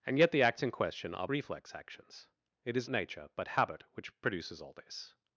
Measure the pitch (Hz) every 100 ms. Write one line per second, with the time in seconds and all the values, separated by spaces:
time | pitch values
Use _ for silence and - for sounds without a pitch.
0 | - 135 170 156 120 - 131 - 90 -
1 | 87 90 92 143 - 73 - 76 - -
2 | - - - _ _ _ 123 123 120 120
3 | 85 - 76 - 90 - 120 80 - -
4 | - _ 127 92 - 80 71 73 - -
5 | - _ _